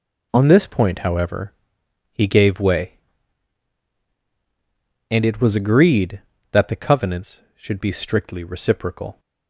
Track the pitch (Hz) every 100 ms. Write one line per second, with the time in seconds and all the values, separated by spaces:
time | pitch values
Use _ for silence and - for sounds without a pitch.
0 | _ _ _ 123 139 165 - - 104 85
1 | 90 87 87 95 98 _ _ _ _ _
2 | _ - 104 107 101 98 98 87 90 _
3 | _ _ _ _ _ _ _ _ _ _
4 | _ _ _ _ _ _ _ _ _ _
5 | _ 113 113 110 120 104 101 117 175 117
6 | 90 98 _ _ _ 101 - - - 139
7 | 95 90 101 - _ _ - 101 104 -
8 | - 107 - 90 85 90 - 110 92 -
9 | 101 - _ _